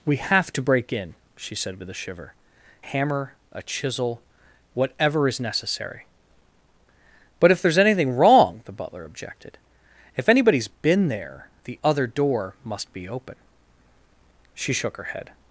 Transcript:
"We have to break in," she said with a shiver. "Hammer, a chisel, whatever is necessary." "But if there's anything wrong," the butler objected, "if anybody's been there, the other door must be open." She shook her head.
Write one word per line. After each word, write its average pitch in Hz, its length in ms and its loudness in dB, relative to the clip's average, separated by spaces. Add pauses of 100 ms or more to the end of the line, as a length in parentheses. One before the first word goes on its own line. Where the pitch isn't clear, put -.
"We 143 120 2
have - 360 0
to 139 80 -2
break 127 300 0
in," 95 240 -8 (200)
she - 220 -12
said 95 200 -8
with 92 120 -12
a 90 60 -12
shiver. 85 400 -12 (460)
"Hammer, 139 560 -4 (160)
a 104 100 -10
chisel, 123 600 -6 (520)
whatever 143 540 0
is 120 100 -2
necessary." - 680 -8 (1300)
"But 175 140 6
if 175 100 0
there's 165 160 2
anything 190 320 4
wrong," 127 540 6
the - 80 -16
butler 87 320 -12
objected, - 540 -16 (580)
"if - 120 2
anybody's 220 400 4
been 180 400 2
there, 82 420 -8 (140)
the 123 200 -10
other 143 240 2
door 120 560 -2
must 110 280 -10
be 92 160 -10
open." 123 280 -12 (1160)
She - 180 -6
shook - 240 -4
her - 180 -12
head. - 180 -12 (180)